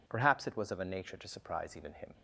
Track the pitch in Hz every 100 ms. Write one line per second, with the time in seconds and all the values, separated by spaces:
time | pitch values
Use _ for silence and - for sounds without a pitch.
0 | _ 113 139 135 - 110 101 92 92 95
1 | 92 95 - 98 - 82 80 - 78 76
2 | - -